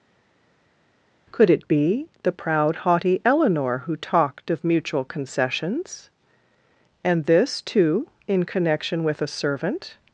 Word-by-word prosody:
Could 220 -6 +5
it - - +3
be 180 - +1
the 180 - +1
proud, 155 -2 0
haughty 180 +1 +1
Eleanor 180 - +3
who 160 +2 -6
talked 160 -4 0
of 170 - -3
mutual 165 -5 0
concessions, 145 - -4 0.9
and 175 -3 +1
this, 170 - +3
too, 195 - +1 0.2
in 190 -3 +1
connection 170 -2 -1
with 155 -1 -2
a 150 - -1
servant 145 - -4
165 Hz, 120 wpm, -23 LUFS, 150-185 Hz, 0.9 s, Could